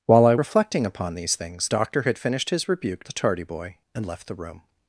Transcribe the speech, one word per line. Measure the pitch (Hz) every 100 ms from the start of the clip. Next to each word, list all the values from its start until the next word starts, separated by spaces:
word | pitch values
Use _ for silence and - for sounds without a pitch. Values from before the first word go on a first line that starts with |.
| -
While | 113
I | 117 120
reflecting | 147 214 214 165 104
upon | - 90
these | 87 87 -
things | 85 87 -
Doctor | 107 113 143
had | 127 113
finished | 123 127 -
his | 170 -
rebuke | 180 107 90
the | -
tardy | - 117 87
boy | 82 82 90 - _
and | 120
left | 101 85 -
the |
room. | 90 85 82 _ _